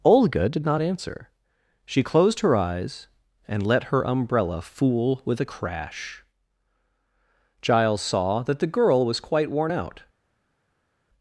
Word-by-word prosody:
Olga 240 Hz, -5 st, +6 dB
did 160 Hz, -1 st, -4 dB
not 155 Hz, 0 st, +1 dB
answer. 175 Hz, +3 st, -5 dB, 0.5 s
She 135 Hz, -, +1 dB
closed 195 Hz, -, +3 dB
her 205 Hz, -, +4 dB
eyes 90 Hz, -2 st, -4 dB, 0.4 s
and 105 Hz, -1 st, -4 dB
let 120 Hz, +4 st, +3 dB
her 135 Hz, -2 st, 0 dB
umbrella 115 Hz, -9 st, -1 dB
fool 130 Hz, +2 st, 0 dB
with 120 Hz, -, -2 dB
a -, -, -1 dB
crash. -, -, -9 dB, 1.4 s
Giles 110 Hz, -4 st, +2 dB
saw 95 Hz, +7 st, -1 dB
that 145 Hz, +2 st, -2 dB
the 180 Hz, -, 0 dB
girl 160 Hz, -, +3 dB
was 115 Hz, 0 st, -1 dB
quite 155 Hz, -2 st, -1 dB
worn 155 Hz, +3 st, -1 dB
out. 175 Hz, -, -6 dB
130 Hz, 135 wpm, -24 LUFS, 115-155 Hz, 1.4 s, Olga